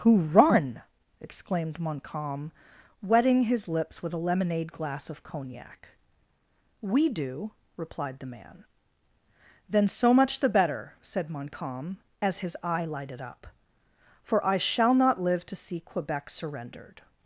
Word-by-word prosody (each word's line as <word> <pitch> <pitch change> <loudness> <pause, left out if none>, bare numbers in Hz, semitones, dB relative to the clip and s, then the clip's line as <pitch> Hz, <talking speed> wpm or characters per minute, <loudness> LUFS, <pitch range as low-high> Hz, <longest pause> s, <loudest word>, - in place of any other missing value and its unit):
"Who 230 -1 +8
run?" 150 - +5 0.4
exclaimed 165 -4 -5
Montcalm, 150 -1 -6 0.5
wetting 240 +5 +5
his 235 -3 0
lips 160 -1 -4
with 170 0 -5
a - - -3
lemonade 170 -1 -1
glass 145 -2 -6
of 155 - -13
cognac. 130 -6 -12 0.9
"We 260 +10 +3
do," 155 - -6 0.3
replied 145 -5 -7
the 135 - -13
man. 120 -5 -15 1.0
"Then 210 -1 +4
so 240 +4 +4
much 270 +1 +5
the 265 - +3
better," 185 -9 +1
said 180 -5 -4
Montcalm, 145 +3 -8 0.2
as 195 -4 +1
his 180 -3 -5
eye 170 -1 -1
lighted 140 -5 -9
up, - - -13 0.8
"for - - +1
I 190 0 +2
shall 230 +7 +4
not 260 -6 +4
live 180 0 0
to - - -7
see 175 -2 -3
Quebec 150 -3 -6
surrendered." 140 -7 -8
170 Hz, 135 wpm, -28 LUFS, 145-205 Hz, 1.0 s, Who